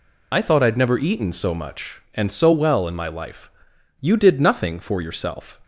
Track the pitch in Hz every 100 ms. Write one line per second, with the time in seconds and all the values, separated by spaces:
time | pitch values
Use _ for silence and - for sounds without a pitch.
0 | _ _ _ 135 - 151 123 113 123 123
1 | 160 220 95 - 98 82 76 - - -
2 | _ - 101 - 165 160 156 123 87 85
3 | 82 80 80 - - _ _ _ _ _
4 | 143 220 196 139 160 - 87 85 - 98
5 | 82 - 87 - - -